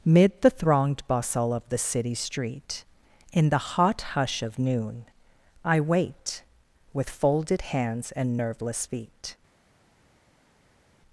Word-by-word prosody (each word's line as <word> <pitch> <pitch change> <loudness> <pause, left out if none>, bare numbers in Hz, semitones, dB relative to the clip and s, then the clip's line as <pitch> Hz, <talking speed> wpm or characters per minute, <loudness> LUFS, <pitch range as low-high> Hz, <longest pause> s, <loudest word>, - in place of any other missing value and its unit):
Mid 180 +3 +7
the 260 - +10
thronged 145 - +2
bustle 120 -1 0
of 120 - -3
the 125 - -1
city 120 -1 -1
street, 125 +3 -5 0.5
In 160 -3 +5
the 145 -3 -1
hot 180 +5 +4
hush 135 -3 0
of 115 0 -7
noon, 120 -3 -2 0.6
I 165 -2 +4
wait, 170 +3 -1 0.5
with 135 -2 -3
folded 155 +5 +1
hands 120 -3 -3
and 125 -3 -2
nerveless 115 0 -3
feet. 115 -4 -9
130 Hz, 120 wpm, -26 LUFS, 120-155 Hz, 0.6 s, the